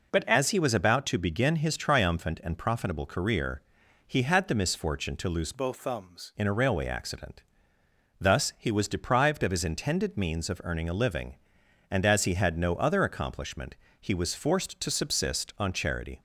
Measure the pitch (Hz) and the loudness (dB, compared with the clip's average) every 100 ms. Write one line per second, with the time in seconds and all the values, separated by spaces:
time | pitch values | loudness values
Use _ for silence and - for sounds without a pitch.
0 | _ - - 117 139 196 143 107 107 127 | _ 0 4 2 4 2 4 4 4 4
1 | - 107 87 82 131 165 156 - - 139 | 2 0 0 2 2 2 -2 -2 2 4
2 | 90 82 82 80 82 82 - 117 98 73 | 4 2 -2 -4 -4 -4 -2 -2 -2 -4
3 | 73 - 98 101 65 65 _ _ _ _ | -6 -4 0 0 -2 -6 _ _ _ _
4 | _ 135 123 185 185 120 90 - 82 71 | _ 0 2 0 2 0 0 0 -2 -2
5 | - 69 95 82 78 135 131 120 135 117 | -4 -4 -2 -2 -4 -4 -6 -4 -6 -6
6 | 90 87 - - 101 101 135 90 64 62 | -10 -18 -16 -2 0 2 2 2 -2 -4
7 | - - - - _ _ _ _ _ _ | -6 -12 -14 -18 _ _ _ _ _ _
8 | _ _ 95 113 - - 127 104 101 - | _ _ 4 4 2 -4 0 0 0 -4
9 | - 123 147 147 104 90 87 80 - 175 | 0 4 4 2 -2 0 -2 -2 -2 0
10 | 208 104 87 80 80 87 - 82 82 90 | -2 0 0 0 -2 -6 -4 -2 -2 0
11 | 123 78 62 - _ _ _ _ _ 98 | 0 -2 -8 -14 _ _ _ _ _ 2
12 | 101 104 - 87 90 82 87 87 139 196 | 4 4 4 2 2 2 0 2 0 2
13 | 143 - 67 - 67 - 67 - _ _ | 0 -2 -6 -6 -10 -10 -12 -14 _ _
14 | - 90 95 - 147 185 - - - - | -4 0 0 -2 0 0 -2 -8 -6 -4
15 | 151 - 67 - - - 98 - 80 62 | -2 -2 -2 -4 -6 -4 -4 -2 -2 -4
16 | 62 64 | -8 -12